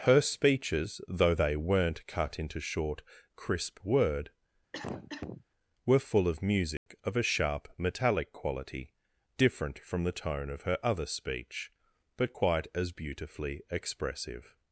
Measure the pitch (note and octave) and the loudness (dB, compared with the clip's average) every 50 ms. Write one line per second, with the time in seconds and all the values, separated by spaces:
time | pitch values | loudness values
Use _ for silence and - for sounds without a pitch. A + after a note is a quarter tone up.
0 | - B2+ B2+ D3 C#3 - - - - C#3+ C3+ C3 - - F#2 D#2 D#2 - - - | 8 8 6 8 6 4 -2 4 4 4 4 4 0 0 0 0 0 -2 -6 -12
1 | - - F#2+ F2 F2+ E2+ E2+ D#2 D#2+ D2 D2+ D2+ D#2 F2 G2 F#2+ F2+ E2+ D#2+ - | -10 -8 2 4 6 6 6 4 4 2 2 0 2 2 4 4 4 2 0 -4
2 | - - - F2+ D#2 C#2 - - D#2+ D2+ - D#2+ - - - E2+ D#2 D2+ D2 - | -10 -6 -2 -2 -2 -2 -2 -6 -6 -4 -6 -6 -6 -4 -4 -2 -2 -2 -4 -6
3 | - - - - _ _ _ - - - G2 E2+ - - _ - - F#2+ B2+ C#3 | -10 -20 -20 -20 _ _ _ -12 -2 -2 -2 -2 -2 -8 _ -10 -2 0 2 4
4 | A#2 D#2+ D2 C#2+ D2+ - _ _ _ _ _ _ _ _ - - - - - - | 4 2 0 -2 -6 -8 _ _ _ _ _ _ _ _ -12 -10 -8 -8 -8 -8
5 | - - - - - - - - - _ _ _ _ _ _ _ _ A#2+ B2+ C3+ | -10 -14 -12 -12 -10 -12 -12 -14 -18 _ _ _ _ _ _ _ _ 4 4 4
6 | - - - G#2 F2+ F2 E2 - G2 G2 G#2 G2 F2+ D#2 D#2 - _ _ - _ | 4 4 2 4 4 4 0 0 0 2 2 2 2 0 -4 -8 _ _ -20 _
7 | _ G#2 G2 A#2+ A2+ - - - E2 D2 D2 D2 _ - - - F2 F2+ - - | _ -2 0 0 0 0 2 2 0 0 0 -4 _ -12 -8 -2 -2 -2 -2 2
8 | C3 B2 G#2+ E2+ D2 _ - - - D2+ C2+ C2 C2 - - C2 B1+ - _ _ | 0 2 2 2 -2 _ -12 -6 -6 -4 -4 -4 -8 -8 -10 -10 -10 -12 _ _
9 | _ _ _ _ _ _ _ - C3 A#2+ - - D#2+ C#2+ C#2 - - - - F2 | _ _ _ _ _ _ _ 2 2 2 4 0 -6 -6 -6 -10 -8 -4 -2 0
10 | E2+ F2+ - - - E2 D2+ C#2 C#2+ C#2 C#2 C#2 - F2+ F2+ - - A#2+ G#2+ F2 | 0 -2 -2 -4 -4 -4 -4 -4 -4 -6 -8 -6 -2 -2 -2 0 0 -2 -2 -2
11 | D2+ - - - _ C#2+ C2 B1 A#1+ _ - - - - _ _ _ _ _ _ | -4 -6 -6 -8 _ -6 -6 -6 -8 _ -12 -12 -12 -12 _ _ _ _ _ _
12 | _ _ _ - B2+ B2 - - G2+ F2+ E2+ D#2+ D#2 - - F2+ F2+ F2 - - | _ _ _ -4 -4 -4 0 0 2 2 2 2 0 -2 -4 -4 -4 -4 -4 -8
13 | D#2+ D2 D2 - D#2 D2+ - - D2+ C#2+ C#2+ C#2+ - _ F2 F2 - - - _ | -8 -8 -6 -8 -10 -12 -8 -6 -4 -4 -4 -6 -8 _ -6 -6 -6 -6 -6 _
14 | D2+ C2+ C2+ - - - A#1+ A#1+ - - _ _ _ _ | -6 -6 -4 -6 -10 -10 -10 -12 -14 -18 _ _ _ _